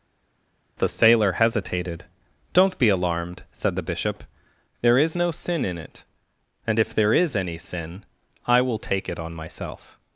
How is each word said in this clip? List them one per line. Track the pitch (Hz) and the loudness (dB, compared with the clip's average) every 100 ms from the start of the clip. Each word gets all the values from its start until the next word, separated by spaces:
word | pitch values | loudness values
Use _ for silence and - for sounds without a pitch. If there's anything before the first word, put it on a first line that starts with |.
| _ _ _ _ _ _ _ - | _ _ _ _ _ _ _ -2
The | 95 | -2
sailor | - 113 117 101 | 4 4 6 2
hesitated. | 87 113 113 - 90 87 85 - _ _ _ _ | 2 2 2 -2 -4 -4 -6 -12 _ _ _ _
"Don't | - 190 - | 2 2 2
be | 113 | 2
alarmed," | 92 90 85 85 87 - | 4 2 0 -4 -8 -16
said | - 104 | -4 -2
the | 92 82 | -2 -4
bishop, | 85 104 104 - _ _ _ _ _ | -4 -4 -6 -14 _ _ _ _ _
"there | 120 123 | 2 4
is | 160 | 2
no | 175 175 | 0 -2
sin | 160 - 170 | -2 -4 -2
in | 104 85 | -2 -4
it; | 78 - _ _ _ _ _ _ - | -8 -16 _ _ _ _ _ _ -2
and | 110 | 0
if | 113 | 2
there | - 107 | 2 2
is | 131 175 | 2 2
any | 107 92 82 | 0 -2 -6
sin, | - 87 80 92 - _ _ _ | -8 -8 -8 -10 -14 _ _ _
I | - 123 | 0 2
will | 127 110 | 2 -2
take | - 98 - | -2 -4 -2
it | 85 | -6
on | 82 | -6
myself." | 82 80 - 85 - - - _ | -8 -10 -8 -8 -10 -18 -20 _